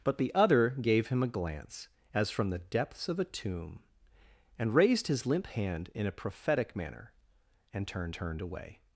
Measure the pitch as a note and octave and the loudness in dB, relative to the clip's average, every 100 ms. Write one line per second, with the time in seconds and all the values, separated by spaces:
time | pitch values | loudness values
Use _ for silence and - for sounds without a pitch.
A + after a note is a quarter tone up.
0 | - - C3 F#3+ G#3 B2+ A#2 C3 A#2 A2 | -2 0 0 4 6 8 6 2 4 4
1 | A2 B2+ B2+ G#2+ E2+ D2+ - - - _ | 4 0 0 0 -2 -4 -10 -16 -18 _
2 | _ G#2 G#2 - G2+ F2 F2 A2 C#3 - | _ -2 0 0 -2 -2 -2 -2 -2 -6
3 | - F3 F3+ - G2 F2+ E2 - _ _ | -6 -4 -4 -4 -6 -4 -8 -14 _ _
4 | - - - - _ - A2+ B2 G#3 A#3+ | -20 -20 -20 -20 _ -4 2 4 6 4
5 | - C3+ B2 D#3+ - A2+ G2 E2 F2 - | 0 -2 0 -2 -2 -4 -2 -4 -6 -4
6 | G2+ - G2+ - - C#3+ A2 G2 D#2 A1+ | -4 -4 -8 -6 -2 0 -2 -6 -8 -10
7 | - _ _ _ _ _ _ G2+ G2 F#2+ | -20 _ _ _ _ _ _ -6 -6 -6
8 | E2+ - F2 D#2+ F2+ E2+ - - _ | -6 -4 -6 -4 -6 -8 -12 -18 _